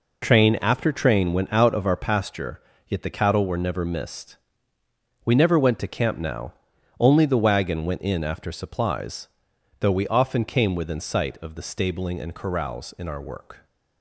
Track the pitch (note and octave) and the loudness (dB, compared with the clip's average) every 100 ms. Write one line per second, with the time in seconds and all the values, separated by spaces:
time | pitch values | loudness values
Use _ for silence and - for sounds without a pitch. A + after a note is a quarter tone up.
0 | _ _ - A#2 G#2+ A2 G2+ B2 D#3+ C#3 | _ _ 4 6 6 4 0 0 -2 2
1 | C3 G#2 F2 F2+ F#2+ A2 A#2 G#2+ F#2+ F2+ | 2 4 2 0 0 2 2 2 -2 -2
2 | - G#2+ - - C2 C#2 _ _ _ F#2+ | 0 -2 -2 -10 -10 -10 _ _ _ -6
3 | - - G#2 G#2 F#2+ F2 F2+ F2 E2+ E2 | -6 0 2 2 0 0 -2 -2 -2 -4
4 | - - - - _ _ _ _ _ _ | -6 -12 -20 -20 _ _ _ _ _ _
5 | _ _ - B2 E3 E3 C3 A2+ - - | _ _ 2 4 4 4 2 0 -6 -2
6 | A#2 - D#2+ A1+ A#1+ _ _ _ _ _ | -2 -2 -6 -6 -10 _ _ _ _ _
7 | B2 D3 D3+ B2+ G#2+ G2+ F2+ D#2+ D#2+ F#2 | 6 6 4 4 4 2 2 -2 -2 -2
8 | G2 F2 D2+ D#2+ E2+ - - - A2+ A#1+ | -2 -2 -2 -4 -8 -10 -10 -4 -2 -2
9 | A1 - - _ _ _ _ _ G#2 F#2 | -6 -12 -18 _ _ _ _ _ 0 0
10 | G2 A#2 B2+ B2+ A2 C3+ G#2 F2 D#2+ D2+ | 2 2 2 -2 -2 0 0 0 -4 -6
11 | - G2+ D2 - D#2+ D#2+ - - F#2 F2 | -4 -2 -2 -6 -12 -12 -12 -4 -2 -2
12 | F#2 F2 D#2 - G2 F2 C#2 A#1+ - - | -4 -4 -8 -8 -4 -4 -4 -8 -12 -10
13 | E2+ D2 C#2 B1+ _ - _ _ _ _ | -8 -8 -10 -14 _ -20 _ _ _ _